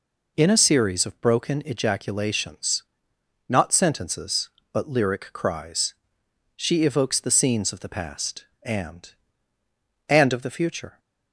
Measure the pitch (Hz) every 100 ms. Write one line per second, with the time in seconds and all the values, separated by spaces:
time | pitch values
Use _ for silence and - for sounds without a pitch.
0 | _ _ _ - 165 190 - 143 104 92
1 | 107 - 120 117 - 143 156 117 113 98
2 | - 101 104 - - 76 - - _ _
3 | _ _ _ _ - 127 - - 175 -
4 | 87 - 87 - - _ _ 110 156 123
5 | 101 98 - - 98 80 82 82 - _
6 | _ _ _ _ _ - - 175 156 147
7 | 135 - 127 - 139 117 98 98 90 -
8 | 80 73 - - _ _ 127 107 82 85
9 | - _ _ _ _ _ _ _ _ _
10 | - 151 135 123 123 - 170 - - _
11 | _ _ _